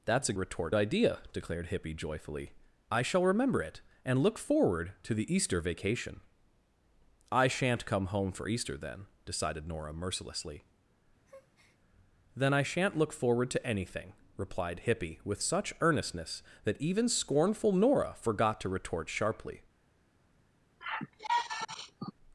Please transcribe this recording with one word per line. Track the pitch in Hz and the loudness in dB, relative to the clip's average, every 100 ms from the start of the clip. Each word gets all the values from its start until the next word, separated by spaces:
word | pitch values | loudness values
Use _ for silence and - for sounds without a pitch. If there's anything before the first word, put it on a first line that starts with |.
"That's | - 123 - | 2 0 2
a | |
retort | 98 92 - 82 | -2 -4 -4 0
idea," | 104 104 185 240 - - | 2 4 4 4 2 -8
declared | - - 85 85 | -10 -4 -6 -2
Hippy | 90 80 | -4 -4
joyfully. | 78 80 78 - 73 69 - - _ _ | -6 -6 -6 -6 -8 -8 -14 -20 _ _
"I | 113 | -2
shall | 123 185 | 2 4
remember | 185 202 269 135 | 4 4 2 2
it, | 78 - - _ | -2 -12 -20 _
and | 131 127 | 0 4
look | 180 220 | 4 2
forward | - 302 185 82 90 - | 0 4 4 2 -2 -8
to | - | -2
the | 110 - | -2 2
Easter | 185 - 90 | 0 2 0
vacation." | 85 82 98 117 - - - _ _ _ _ _ _ _ _ _ _ | 0 -2 -2 -2 -4 -12 -20 _ _ _ _ _ _ _ _ _ _
"I | 120 131 | 4 4
shan't | - 131 120 | 4 0 0
come | - 101 92 | 0 0 0
home | 101 98 | 0 -2
for | - - | -4 -4
Easter, | 117 - 69 | -4 -4 -8
then," | 78 62 92 _ | -10 -12 -16 _
decided | - - 80 80 78 | -10 -4 -4 -4 -6
Nora | 80 76 | -8 -8
mercilessly. | 80 90 - 60 - - 76 _ _ _ _ _ _ _ 539 _ _ _ _ _ _ _ _ _ | -6 -6 -6 -8 -10 -10 -14 _ _ _ _ _ _ _ -20 _ _ _ _ _ _ _ _ _
"Then | 120 139 | 0 2
I | 143 | 4
shan't | 139 175 196 151 | 2 0 0 2
look | 151 | 0
forward | - 123 120 127 | 2 2 4 2
to | - 127 | 0 0
anything," | 101 90 - 90 - - - | -2 -2 -8 -12 -20 -18 -8
replied | 98 - 87 87 | -6 -4 -4 -2
Hippy | - 113 82 80 | 0 0 -2 -6
with | 98 101 | -6 -4
such | - 175 - - | 0 -2 -2 0
earnestness | 165 135 - 85 82 - - - | 2 2 -2 -8 -8 -12 -16 -6
that | - 104 | -4 -2
even | 151 190 240 | 0 0 2
scornful | - - 139 180 214 214 | 0 2 2 4 4 2
Nora | 185 240 277 - | 6 6 4 0
forgot | - 117 107 110 107 | -2 -2 2 2 2
to | 98 | -4
retort | 92 - 85 78 | -4 -4 -6 -4
sharply. | - 107 - - - _ _ _ _ _ _ _ _ _ _ _ _ - - - _ - 960 906 906 906 - - _ - - - | -2 0 -2 -10 -14 _ _ _ _ _ _ _ _ _ _ _ _ -8 -8 -8 _ 0 0 2 -6 -8 -10 -14 _ -12 -12 -20